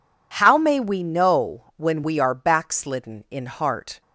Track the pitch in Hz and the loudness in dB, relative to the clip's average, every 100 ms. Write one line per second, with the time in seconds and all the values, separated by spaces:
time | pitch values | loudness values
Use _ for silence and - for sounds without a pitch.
0 | _ _ _ - 208 294 320 277 214 196 | _ _ _ 2 4 6 4 0 -2 -4
1 | 170 165 185 156 101 78 _ _ 160 160 | -2 2 4 2 0 -8 _ _ -2 -2
2 | 151 156 131 131 160 160 - - 143 131 | -2 0 0 0 2 0 0 -10 -6 -8
3 | 117 107 - 139 120 - 151 117 - - | -10 -18 -12 -12 -12 -4 -4 -4 -10 -20
4 | _ | _